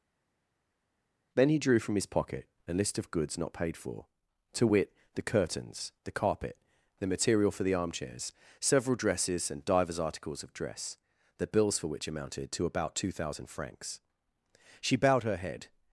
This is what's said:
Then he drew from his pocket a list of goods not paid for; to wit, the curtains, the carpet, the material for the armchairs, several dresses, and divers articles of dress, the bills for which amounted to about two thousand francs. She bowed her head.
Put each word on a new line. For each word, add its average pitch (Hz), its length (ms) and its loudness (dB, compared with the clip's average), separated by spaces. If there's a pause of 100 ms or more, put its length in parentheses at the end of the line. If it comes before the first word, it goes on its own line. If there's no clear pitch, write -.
(1300)
Then 135 160 6
he 156 80 4
drew 131 220 6
from 107 160 -2
his 95 100 2
pocket 65 420 -4 (200)
a 85 60 -4
list 101 240 0
of - 120 -6
goods 76 280 -2
not 82 160 -4
paid 82 240 -4
for; 55 300 -10 (440)
to 120 160 4
wit, 101 300 4 (180)
the - 80 -4
curtains, - 720 -2 (120)
the 92 60 -8
carpet, 80 460 -2 (400)
the 98 100 -4
material 101 440 4
for - 120 -6
the 92 120 2
armchairs, 71 580 -6 (260)
several 131 380 2
dresses, 90 540 0
and 73 120 -8
divers 90 360 2
articles 78 440 -6
of - 120 -16
dress, - 420 -8 (400)
the 92 80 -2
bills 104 320 2
for 87 100 -4
which 76 200 -6
amounted 71 460 -8
to - 120 0
about 82 300 -2
two 95 160 -2
thousand 76 340 -8
francs. - 560 -12 (800)
She - 140 2
bowed 131 280 4
her 107 140 -2
head. 87 300 -8 (260)